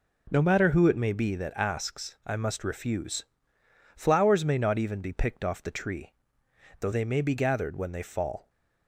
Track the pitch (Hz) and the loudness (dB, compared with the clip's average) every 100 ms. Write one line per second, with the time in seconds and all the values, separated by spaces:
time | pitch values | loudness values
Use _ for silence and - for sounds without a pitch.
0 | _ _ - 143 165 190 190 156 170 120 | _ _ -2 2 4 4 4 6 6 4
1 | 113 101 110 92 85 - 104 87 - - | 0 0 -2 -2 -4 -4 -4 -4 -8 -10
2 | - _ - 110 110 - 101 - 117 104 | -16 _ -8 -4 -4 -4 -6 -6 -4 -4
3 | 65 - - _ _ _ _ _ _ - | -4 -10 -12 _ _ _ _ _ _ -4
4 | - 160 208 196 156 135 113 107 110 104 | 2 4 6 4 2 2 2 2 -2 -4
5 | 95 - 123 - 92 85 - - 107 85 | -6 -2 -2 0 -6 -4 -8 -8 -6 -8
6 | 69 _ _ _ _ _ - - 98 113 | -10 _ _ _ _ _ -20 -6 -2 -2
7 | 113 131 143 127 131 131 80 92 90 87 | 0 0 0 0 0 0 -4 -6 -6 -6
8 | - - 82 - _ _ _ _ | -8 -4 -4 -6 _ _ _ _